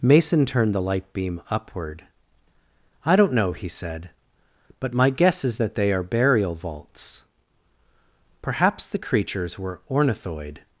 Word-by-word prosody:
Mason 150 Hz, +3 st, +6 dB
turned 115 Hz, -5 st, +1 dB
the 100 Hz, -, 0 dB
light 95 Hz, +1 st, -3 dB
beam 90 Hz, -3 st, -4 dB
upward. 80 Hz, -1 st, -6 dB, 1.0 s
"I 170 Hz, +4 st, +6 dB
don't 200 Hz, -5 st, +6 dB
know," 105 Hz, -7 st, +2 dB
he 90 Hz, -1 st, -8 dB
said. 85 Hz, 0 st, -7 dB, 0.7 s
"But 130 Hz, -2 st, -4 dB
my 130 Hz, +2 st, +5 dB
guess 170 Hz, +1 st, +3 dB
is 120 Hz, -4 st, -1 dB
that 110 Hz, -4 st, -2 dB
they 100 Hz, -1 st, +2 dB
are 95 Hz, -, 0 dB
burial 110 Hz, -2 st, +2 dB
vaults. 80 Hz, -3 st, -10 dB, 1.2 s
Perhaps -, -, +1 dB
the -, -, -2 dB
creatures 90 Hz, -1 st, -2 dB
were 95 Hz, -2 st, -7 dB
ornithoid." 95 Hz, -, -1 dB
100 Hz, 140 wpm, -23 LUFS, 90-130 Hz, 1.2 s, Mason